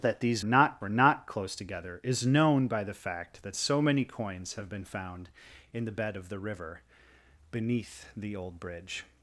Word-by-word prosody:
That - - +1
these 120 -4 +1
not 130 +7 +6
were 100 - -6
not 130 +8 +6
close 95 0 -5
together 90 -2 -9
is 125 -1 0
known 140 0 +6
by 110 -3 -1
the 105 +1 -7
fact 85 -4 -8
that 100 -1 -10
so 145 +7 +3
many 140 -3 +4
coins 95 -7 -7
have 105 -4 -10
been 100 -3 -9
found 90 -2 -9 0.4
in 115 0 -4
the 110 - -5
bed 110 -1 -4
of 95 -2 -11
the 100 - -8
river 105 -3 -9 0.7
beneath 115 -1 -3
the 105 -1 -7
old 90 -2 -10
Bridge. 90 +1 -8
105 Hz, 190 wpm, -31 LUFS, 95-120 Hz, 0.7 s, not